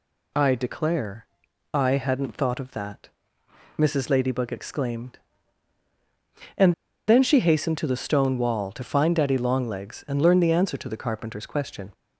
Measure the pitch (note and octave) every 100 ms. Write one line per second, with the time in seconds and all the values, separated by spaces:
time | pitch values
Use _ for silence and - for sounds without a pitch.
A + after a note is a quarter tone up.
0 | _ _ _ D3 C#3+ B2+ B2 - D#3 E3+
1 | G#2+ G#2+ _ _ _ _ _ D3 C3 C3+
2 | B2+ C3 C3 - C3 A#2+ C3 A2 G2+ G#2
3 | - _ _ _ _ _ - - D3+ C#3
4 | - C3+ C3 B2+ A#2+ A2+ - - B2 A#2
5 | A#2+ - _ _ _ _ _ _ _ _
6 | _ _ _ _ - - F#3 E3+ _ _
7 | - A#3+ C4 C4+ E3 D#3 - D#3+ C#3+ B2+
8 | - C#3+ C3+ B2+ A#2+ A2 G2 - B2+ C#3+
9 | D#3+ D#3+ C#3 C3 B2 C3 A#2+ G2 G2+ -
10 | - C#3 E3 F3+ E3+ E3 F#3+ - A2 G#2+
11 | B2 A2 A2 G#2+ - D3 C#3 - G2 -
12 | _